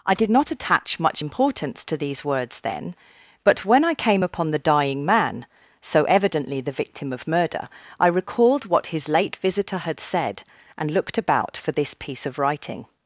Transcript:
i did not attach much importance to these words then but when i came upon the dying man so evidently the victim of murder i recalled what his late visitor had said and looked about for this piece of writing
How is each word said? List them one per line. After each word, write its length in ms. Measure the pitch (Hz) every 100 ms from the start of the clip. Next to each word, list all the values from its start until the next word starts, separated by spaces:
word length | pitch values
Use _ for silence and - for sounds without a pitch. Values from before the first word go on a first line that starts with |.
i 80 | -
did 160 | 190 220
not 220 | 240 294
attach 480 | 294 - 175 - -
much 240 | 160 -
importance 640 | 151 - 269 - 147 -
to 120 | - 151
these 280 | 143 139
words 360 | 143 135 123 -
then 360 | - 78 175 - _ _ _ _
but 200 | 208 -
when 200 | 190 254
i 100 | 330
came 300 | 311 226 196
upon 280 | 180 - 160
the 80 | 151
dying 460 | 160 147 139 139
man 420 | 147 214 143 113 - _ _ _
so 240 | - 156
evidently 560 | 147 190 196 156 135 139
the 100 | 135
victim 420 | 135 - - 139
of 140 | 127 -
murder 420 | 165 170 - - - - -
i 60 | 180
recalled 580 | 175 - - 240 277
what 220 | 196 170 -
his 200 | 160 147
late 300 | 156 208 -
visitor 420 | 190 196 196 185
had 220 | 160 -
said 420 | - 175 127 101 - - - -
and 140 | 156
looked 260 | 170 - -
about 400 | 185 135 - -
for 140 | -
this 240 | 143 143
piece 320 | - - 131 139
of 120 | 127
writing 480 | 143 151 - 113 127 _